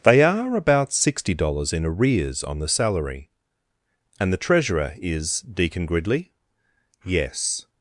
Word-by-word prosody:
"They 120 +5 +9
are 225 +10 +3
about 140 -8 +3
sixty 140 -11 +2
dollars 75 -2 -2
in 80 -1 -2
arrears 80 - 0
on 75 +1 -7
the 75 - -5
salary." 70 -1 -1 0.9
"And 95 -2 0
the 95 - 0
treasurer 140 - +1
is 80 -1 -2
Deacon 90 -5 -3
Gridley?" 105 - -2 0.7
"Yes." - - -2
90 Hz, 130 wpm, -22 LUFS, -, 0.9 s, They